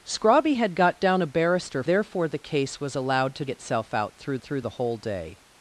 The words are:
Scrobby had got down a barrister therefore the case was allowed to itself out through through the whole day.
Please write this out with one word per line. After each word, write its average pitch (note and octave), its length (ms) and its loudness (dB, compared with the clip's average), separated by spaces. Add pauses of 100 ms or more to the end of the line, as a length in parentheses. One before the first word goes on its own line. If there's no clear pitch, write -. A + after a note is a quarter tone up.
Scrobby C#4+ 520 4
had A3 200 0
got F3+ 240 4
down F#3 220 4
a E3+ 60 0
barrister E3 600 0
therefore F3+ 420 0
the D3 100 -6
case C#3 420 -4
was C#3+ 160 -6
allowed C3 400 0
to D3+ 140 -8
itself A#2 440 -4
out G#2+ 240 -2
through C3+ 240 -6
through C#3 220 -6
the A#2 80 -6
whole A#2 300 -4
day. F#2+ 440 -8 (200)